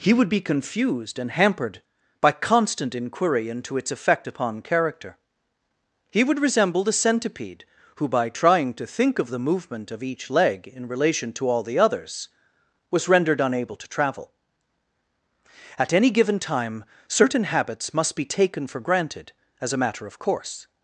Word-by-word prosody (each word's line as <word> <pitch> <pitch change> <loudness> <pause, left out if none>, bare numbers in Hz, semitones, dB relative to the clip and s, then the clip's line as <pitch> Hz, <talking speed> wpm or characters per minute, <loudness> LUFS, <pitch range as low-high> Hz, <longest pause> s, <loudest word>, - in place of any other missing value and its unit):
He 200 - +6
would 250 +1 +4
be 205 -2 +1
confused 140 - -2
and 125 -1 -5
hampered 160 - +1 0.4
by 150 - +7
constant 205 - +1
inquiry 120 0 -2
into 125 +3 -6
its 130 - -4
effect - - +1
upon 115 -3 -5
character. 165 -2 -2 0.9
He 220 +5 +4
would 295 +2 +1
resemble 210 -10 +3
the 220 - +1
centipede 220 - -1 0.3
who 150 - -2
by 120 -3 0
trying 165 0 +4
to - - -9
think 250 +4 0
of - - -1
the 125 +1 -6
movement 150 - -4
of 115 - -10
each 130 0 -8
leg 100 - +2
in 125 -1 -13
relation 130 -2 -1
to 130 -1 -2
all 120 -1 +1
the 115 +2 -5
others 220 - +1 0.6
was 175 0 0
rendered 165 -5 +5
unable 125 -2 -2
to - - -16
travel. - - -2 1.5
At - - 0
any 260 - +6
given 210 -3 +3
time, 115 - -4 0.2
certain 265 -4 +4
habits 165 -4 -2
must 160 +1 0
be 150 - -3
taken 180 -4 0
for 135 - -9
granted 175 +4 -2 0.3
as - - -3
a - - -1
matter - - -3
of - - -16
course. - - -5
155 Hz, 165 wpm, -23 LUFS, 125-205 Hz, 1.5 s, by